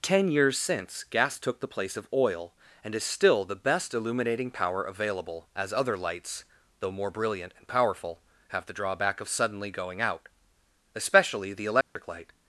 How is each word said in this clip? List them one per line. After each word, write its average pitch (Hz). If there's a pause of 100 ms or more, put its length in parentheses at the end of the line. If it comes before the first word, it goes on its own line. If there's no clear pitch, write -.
Ten 196
years 139
since, -
gas 127
took -
the -
place 98
of 104
oil, 95 (300)
and 107
is 110
still 131
the 98
best 143
illuminating 117
power 92
available, 92
as 98
other 120
lights, 87 (360)
though 95
more 98
brilliant 98
and -
powerful, 104 (280)
have 92
the 95
drawback 98
of 104
suddenly 104
going 92
out, 107 (680)
especially 110
the 104
electric -
light. 85 (160)